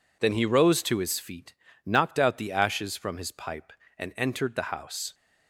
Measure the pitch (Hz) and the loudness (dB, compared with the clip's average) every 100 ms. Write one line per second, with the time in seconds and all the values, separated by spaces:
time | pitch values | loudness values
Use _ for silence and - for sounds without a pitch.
0 | _ _ 110 107 113 127 170 156 - 110 | _ _ -2 0 2 6 6 4 0 -2
1 | 90 - - 87 - _ _ _ - 120 | -2 -6 -8 -14 -16 _ _ _ 2 2
2 | - - 131 - 104 92 101 - 98 - | 2 2 2 2 -4 2 2 0 -6 -6
3 | 104 87 87 - - 80 _ - _ - | -8 -6 -10 -10 -10 -12 _ -20 _ -10
4 | 90 101 127 123 131 117 90 76 - - | -10 -2 -2 -2 -4 -2 -4 -8 -8 -10
5 | - _ _ _ | -10 _ _ _